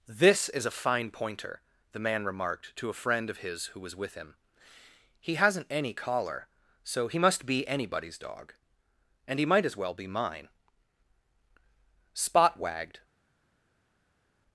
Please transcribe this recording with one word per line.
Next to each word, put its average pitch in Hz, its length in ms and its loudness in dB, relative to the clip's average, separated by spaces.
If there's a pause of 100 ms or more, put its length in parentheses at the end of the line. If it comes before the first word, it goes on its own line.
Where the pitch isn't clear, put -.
"This 147 420 6
is 131 160 -2
a 120 60 0
fine 120 400 0
pointer," - 500 -8 (300)
the 110 80 -10
man 110 240 0
remarked 92 540 -4
to 120 100 -6
a 104 120 -6
friend 117 300 0
of 92 100 -8
his 87 380 -8
who 95 40 -10
was 87 160 -12
with 98 160 -6
him. 78 240 -16 (800)
"He 165 160 -4
hasn't 185 340 4
any 139 220 0
collar; 101 560 -2 (360)
so 120 240 -2
he 165 100 -2
must 180 280 4
be 131 220 0
anybody's 87 500 -4
dog. - 360 -12 (760)
And 135 120 -2
he 151 60 4
might 185 200 4
as 123 100 -2
well 92 180 -2
be 95 140 -10
mine." 92 400 -4 (1700)
Spot - 420 4
wagged 82 440 -8 (1600)